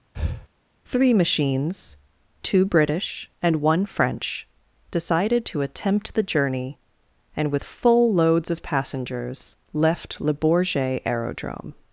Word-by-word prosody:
Three 255 -1 +4
machines, 150 - +1 0.5
two 190 -1 +5
British 165 -1 +1
and 170 -2 +3
one 160 +6 +2
French, - - -2 0.5
decided 180 +8 +1
to 145 - -1
attempt 200 +9 -1
the 220 - +3
journey, 140 -7 -1 0.6
and 150 -1 -1
with 145 -1 -2
full 235 -1 +4
loads 165 -2 +3
of 170 -1 -3
passengers 130 -3 -4 0.2
left 160 +2 0
Le 150 0 +1
Bourget 155 -5 +1
aerodrome. 115 -1 -5
160 Hz, 110 wpm, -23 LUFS, 140-185 Hz, 0.6 s, two